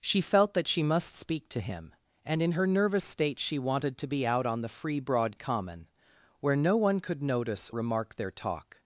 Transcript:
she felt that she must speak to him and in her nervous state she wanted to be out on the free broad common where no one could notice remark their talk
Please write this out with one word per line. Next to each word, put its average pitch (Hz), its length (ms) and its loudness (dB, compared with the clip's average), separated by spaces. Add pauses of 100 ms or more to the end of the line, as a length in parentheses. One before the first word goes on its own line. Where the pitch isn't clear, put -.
she - 180 2
felt 202 360 4
that 170 120 2
she - 160 0
must 156 320 0
speak - 340 -6
to 120 120 -4
him 85 320 -8 (320)
and 160 160 0
in 170 120 2
her 185 140 2
nervous 196 360 2
state - 360 -2
she 147 200 -2
wanted 135 400 0
to 147 80 -4
be 135 180 0
out 120 200 2
on 117 160 0
the 113 60 -4
free 147 320 -4
broad 120 400 0
common 90 480 -4 (520)
where 143 160 2
no 156 200 4
one 196 240 2
could 165 220 -4
notice 120 480 -2
remark 113 460 -2
their 95 160 -4
talk - 540 -6